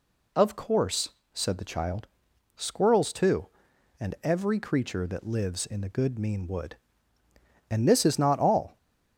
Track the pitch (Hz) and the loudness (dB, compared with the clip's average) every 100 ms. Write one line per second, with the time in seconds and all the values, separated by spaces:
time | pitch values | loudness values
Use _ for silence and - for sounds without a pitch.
0 | _ _ _ - 214 - - 220 95 - | _ _ _ 2 2 2 -2 0 0 -2
1 | - _ _ - - 95 90 85 85 101 | -6 _ _ -6 -4 -4 -6 -4 -4 -6
2 | - _ _ _ _ - - - 202 226 | -10 _ _ _ _ -12 -10 0 4 4
3 | 151 - 185 101 - _ _ _ _ _ | 2 0 2 0 -4 _ _ _ _ _
4 | 101 - 151 175 196 214 - 143 120 95 | -8 -4 -2 0 0 -2 0 -2 0 -4
5 | 90 92 110 113 95 90 - 104 98 - | -4 -4 -4 -2 -2 -4 -6 -6 -4 -2
6 | 131 117 107 101 87 95 80 - _ _ | -2 0 -2 -2 -4 -6 -6 -14 _ _
7 | _ _ _ _ _ _ _ 110 123 254 | _ _ _ _ _ _ _ 2 4 6
8 | 165 139 143 139 165 226 - _ _ _ | 4 4 2 4 2 2 -2 _ _ _
9 | _ | _